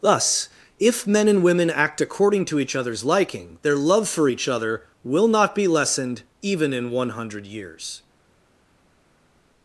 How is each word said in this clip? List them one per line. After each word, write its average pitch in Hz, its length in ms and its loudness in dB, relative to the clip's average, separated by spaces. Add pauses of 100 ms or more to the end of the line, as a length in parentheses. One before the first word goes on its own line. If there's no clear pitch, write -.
Thus - 480 0 (300)
if 233 260 2
men 208 220 2
and 202 160 4
women 175 260 2
act 151 320 2
according 202 440 0
to 151 140 -2
each 135 160 -4
other's 120 280 -4
liking, 110 580 -2
their 147 140 0
love 175 340 2
for 156 180 2
each 123 220 0
other 113 360 -4 (200)
will 165 240 2
not 214 260 2
be 202 140 0
lessened 135 540 0 (180)
even 160 320 -2
in 123 180 -6
one 123 200 -2
hundred 107 360 -10
years." 98 560 -14 (1600)